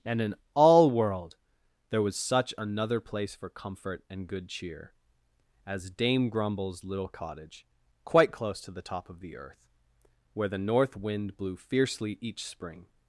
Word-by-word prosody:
And 115 Hz, 0 st, -1 dB
in 105 Hz, -3 st, -2 dB, 0.2 s
all 160 Hz, +2 st, +10 dB
world 100 Hz, -8 st, -1 dB, 0.5 s
there 110 Hz, -, +1 dB
was 100 Hz, -3 st, -1 dB
such 130 Hz, +5 st, +1 dB
another 110 Hz, +2 st, -2 dB
place 105 Hz, -1 st, -7 dB
for -, -, -12 dB
comfort 95 Hz, -2 st, -10 dB
and 95 Hz, -1 st, -10 dB
good 95 Hz, 0 st, -8 dB
cheer 85 Hz, -2 st, -11 dB, 0.7 s
as 95 Hz, -1 st, -8 dB
Dame 125 Hz, +5 st, +2 dB
Grumble's 100 Hz, -4 st, -4 dB
little 95 Hz, 0 st, -5 dB
cottage 80 Hz, -3 st, -13 dB, 0.4 s
quite -, -, +6 dB
close -, -, -6 dB
to 95 Hz, -, -14 dB
the 90 Hz, -1 st, -12 dB
top 90 Hz, +1 st, -9 dB
of 85 Hz, -2 st, -17 dB
the 90 Hz, -4 st, -14 dB
earth -, -, -17 dB, 0.7 s
where 105 Hz, -1 st, -1 dB
the 100 Hz, 0 st, -5 dB
North 120 Hz, +6 st, +2 dB
Wind 105 Hz, 0 st, -5 dB
blew 95 Hz, -2 st, -6 dB
fiercely 120 Hz, -1 st, -1 dB
each 115 Hz, -2 st, -7 dB
spring. -, -, -12 dB
100 Hz, 160 wpm, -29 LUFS, 95-115 Hz, 0.7 s, all